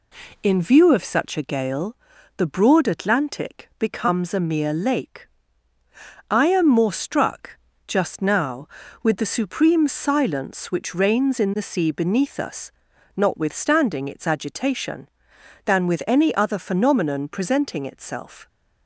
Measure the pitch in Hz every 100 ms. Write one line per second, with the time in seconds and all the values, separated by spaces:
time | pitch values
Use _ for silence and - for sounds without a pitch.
0 | _ - - - 202 190 165 269 349 226
1 | - 165 - - 139 139 131 135 196 -
2 | _ - _ - 170 - 226 320 254 165
3 | 196 247 294 - - - - _ 220 -
4 | 185 180 175 196 165 156 151 156 220 214
5 | - - - _ _ _ _ _ _ -
6 | - - _ 220 302 381 330 233 220 -
7 | - 302 - - - - _ _ - 196
8 | 170 - 190 202 143 123 156 - - -
9 | 226 208 220 - 202 - 320 339 294 -
10 | - 294 254 143 131 - - 180 - 175
11 | 196 233 269 254 196 202 - - 160 147
12 | 170 226 277 - - - - _ _ _
13 | _ - 196 - 156 - - 311 262 143
14 | 139 - 170 151 143 - 277 254 - -
15 | 147 _ _ _ - - - 190 180 170
16 | - 262 311 - 208 196 - 185 254 262
17 | 156 139 143 - 180 269 285 156 135 -
18 | - 123 - - - _ _ _